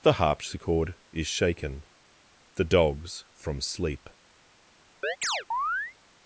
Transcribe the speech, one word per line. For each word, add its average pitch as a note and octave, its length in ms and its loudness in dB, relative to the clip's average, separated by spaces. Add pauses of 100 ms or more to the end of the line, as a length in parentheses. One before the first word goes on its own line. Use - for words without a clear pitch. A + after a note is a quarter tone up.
The D3+ 100 8
harpsichord E2 840 0 (160)
is D#2+ 160 -2
shaken, D2+ 580 -2 (680)
the F#2+ 80 0
dogs E2 680 2
from C#2+ 300 -8
sleep. - 480 -6 (2250)